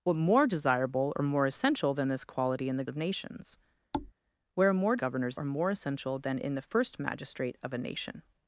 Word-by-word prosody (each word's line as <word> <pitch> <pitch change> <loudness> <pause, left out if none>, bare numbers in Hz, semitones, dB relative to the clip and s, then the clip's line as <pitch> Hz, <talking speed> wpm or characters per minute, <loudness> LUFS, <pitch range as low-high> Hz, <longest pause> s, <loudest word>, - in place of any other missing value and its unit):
What 175 -1 +3
more 210 - +6
desirable 130 - +2
or 140 - -1
more 140 -1 +3
essential 150 - +2
than 140 -1 0
this 135 -1 -2
quality 130 0 -1
in 130 - -1
the 135 - -3
of - - -7
nations? 170 +5 -5 0.9
Where 195 +1 +6
more 200 +6 +3
governors 130 - -2
or 150 - -6
more 155 +7 0
essential 140 -7 -3
than 135 -1 -2
in 140 +1 -3
the 135 - -3
first 230 - 0
magistrate 130 -3 -4
of 130 - -7
a - - -2
nation? - - -6
140 Hz, 190 wpm, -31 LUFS, 130-180 Hz, 0.9 s, more